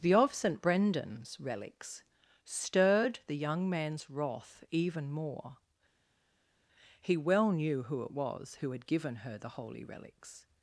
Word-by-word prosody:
The 175 +2 +6
of 270 +6 +8
Saint 200 -4 -1
Brendan's 175 - +1
relics - - -9 0.4
stirred 205 +6 +4
the 145 - -3
young 155 +5 -1
man's 155 -3 -3
wrath 145 +1 -6
even 165 -3 -1
more. 150 -2 -7 1.4
He 180 - +2
well 190 +7 +4
knew 155 -6 0
who 135 -1 -4
it - - -8
was 135 -1 -5
who 140 -4 -5
had 125 -1 -10
given 150 -8 -2
her 110 -5 -9
the - - -11
holy - - -11
relics. - - -16
155 Hz, 140 wpm, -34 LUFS, 140-185 Hz, 1.4 s, of